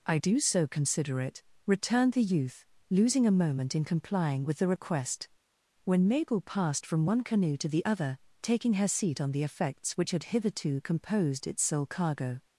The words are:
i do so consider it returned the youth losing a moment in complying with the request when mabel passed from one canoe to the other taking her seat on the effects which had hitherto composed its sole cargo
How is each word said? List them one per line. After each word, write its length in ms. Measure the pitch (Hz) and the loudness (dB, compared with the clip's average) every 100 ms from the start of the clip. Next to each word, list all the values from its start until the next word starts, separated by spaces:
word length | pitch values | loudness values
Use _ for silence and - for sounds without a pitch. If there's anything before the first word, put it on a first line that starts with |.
i 120 | - | 0
do 240 | 160 180 247 | 0 2 2
so 280 | - 190 151 | 2 0 0
consider 540 | 151 139 - 147 131 | 0 -2 -2 -2 -4
it 220 | 131 - _ - - | -4 -8 _ -10 -2
returned 460 | 196 - 240 254 | 0 2 2 2
the 100 | 247 | 2
youth 420 | 202 180 131 - _ _ _ | 2 2 0 -6 _ _ _
losing 380 | 185 233 269 233 | 2 4 4 4
a 40 | |
moment 440 | 190 165 135 131 | 4 2 0 -2
in 100 | 156 | -2
complying 600 | 147 165 - 196 160 135 | 0 -2 0 -2 0 0
with 140 | 139 151 | -2 0
the 80 | 180 | 0
request 640 | 185 - 156 131 - - _ _ _ _ _ | 0 -2 -4 -2 -8 -12 _ _ _ _ _
when 220 | - 185 190 | 0 4 4
mabel 340 | 269 320 214 | 2 0 -2
passed 460 | - 202 165 139 - | -2 -2 0 -2 -2
from 180 | 160 | 0
one 200 | 160 233 | 2 0
canoe 340 | 240 214 170 143 | 0 0 2 0
to 120 | 160 | 0
the 140 | 156 | 0
other 340 | 208 214 139 131 - _ | 0 -2 -2 -4 -14 _
taking 340 | - 233 240 | -2 0 2
her 120 | 196 202 | 2 2
seat 320 | - 196 135 | 0 -2 0
on 120 | 139 | -2
the 120 | 139 | 0
effects 540 | 151 - 151 - - - | -4 -2 -4 -2 -6 -2
which 140 | 175 | -2
had 140 | 170 | -2
hitherto 540 | - 226 208 - 160 139 | -2 -2 -2 -2 -2 -2
composed 680 | - 165 - 208 156 135 - | -2 -4 0 0 2 0 -6
its 160 | - | -4
sole 240 | - 151 143 | -2 -2 -2
cargo 540 | - 170 143 127 127 _ | -2 -2 -2 -4 -6 _